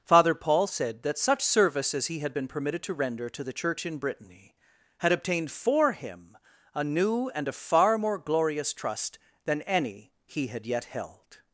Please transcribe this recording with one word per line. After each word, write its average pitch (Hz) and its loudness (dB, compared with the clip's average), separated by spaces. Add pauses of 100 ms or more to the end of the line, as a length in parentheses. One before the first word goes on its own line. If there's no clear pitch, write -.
Father 165 6
Paul 160 2
said 117 -4
that 147 0
such 269 2
service 147 2
as 139 -2
he 165 -6
had 143 -4
been 135 -2
permitted 147 -4
to 185 -6
render 120 -4
to - -10
the 123 -6
Church 170 -4
in 160 -6
Brittany 110 -8 (420)
had 175 2
obtained 170 -2
for 285 2
him 87 -12 (380)
a 147 -2
new 214 0
and 147 -4
a 131 -2
far 196 2
more 214 -2
glorious 151 -2
trust - -6 (280)
than 151 0
any 123 -2 (140)
he 139 -4
had 110 -8
yet 120 -2
held. - -10 (140)